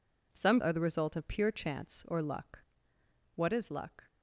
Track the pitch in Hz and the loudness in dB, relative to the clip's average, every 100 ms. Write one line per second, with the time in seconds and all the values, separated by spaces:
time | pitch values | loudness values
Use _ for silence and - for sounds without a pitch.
0 | _ _ _ - 190 247 - 165 165 165 | _ _ _ 2 4 6 4 2 0 2
1 | 156 165 - - 208 - 160 139 170 - | 0 -2 -6 0 0 0 -6 -6 -8 -12
2 | - 170 151 110 - - _ _ _ _ | -4 -2 -2 -4 -8 -20 _ _ _ _
3 | _ _ _ - 170 233 - 143 - - | _ _ _ -2 0 0 -2 -6 -8 -14
4 | - _ | -20 _